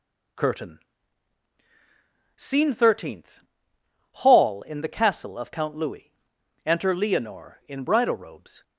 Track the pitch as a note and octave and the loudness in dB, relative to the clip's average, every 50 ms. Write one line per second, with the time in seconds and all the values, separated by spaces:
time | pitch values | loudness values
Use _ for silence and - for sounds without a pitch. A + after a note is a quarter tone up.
0 | _ _ _ _ _ _ _ - D3 C3 A#2 - A2+ F2 D#2+ - _ _ _ _ | _ _ _ _ _ _ _ -2 0 0 0 -2 -8 -12 -14 -20 _ _ _ _
1 | _ _ _ _ _ _ _ _ _ _ _ _ _ _ _ _ _ _ _ _ | _ _ _ _ _ _ _ _ _ _ _ _ _ _ _ _ _ _ _ _
2 | _ _ _ _ _ _ _ - - - B3+ C#4+ D#4 D4+ A#3 - A#3+ A3+ G#3+ - | _ _ _ _ _ _ _ -4 -2 0 2 2 2 2 2 4 4 4 4 2
3 | - D3 A2 E2+ _ - - - _ _ _ _ _ _ _ _ _ _ _ _ | -4 -8 -8 -10 _ -20 -20 -20 _ _ _ _ _ _ _ _ _ _ _ _
4 | _ _ _ - - C4+ C4 G3+ C#3 A2 G2+ G2+ - C#3 D#3 D3 D3 D#3 - - | _ _ _ 2 6 8 8 8 6 4 -2 -8 -10 -10 -8 -6 -6 -6 -2 2
5 | A3+ G#3 F3+ - - G#2 F#2+ A2+ A#2+ - - D#3+ D#3 D3+ D3+ D3+ D#3+ C3+ G#2 - | 2 2 2 0 -8 -8 -8 -10 -10 -8 -6 -6 -6 -6 -4 -4 -4 -4 -4 -8
6 | - _ _ _ _ _ _ _ _ _ _ _ _ D3+ E3 E3 - F#3+ F3+ F3+ | -16 _ _ _ _ _ _ _ _ _ _ _ _ -2 -2 0 2 -2 0 0
7 | G3+ A3 F#3+ D3 A#2 A2 G2 F2 D#2 D#2 - _ _ - C#3 C3+ C3 C#3+ G3 A#3 | 0 0 0 -2 -2 -4 -10 -14 -16 -18 -20 _ _ -12 -10 -8 -2 0 2 2
8 | B3 G3 B2 F#2+ F#2 E2 D#2+ D#2 _ - - - _ _ _ | 2 0 -2 -6 -8 -16 -16 -18 _ -16 -16 -16 _ _ _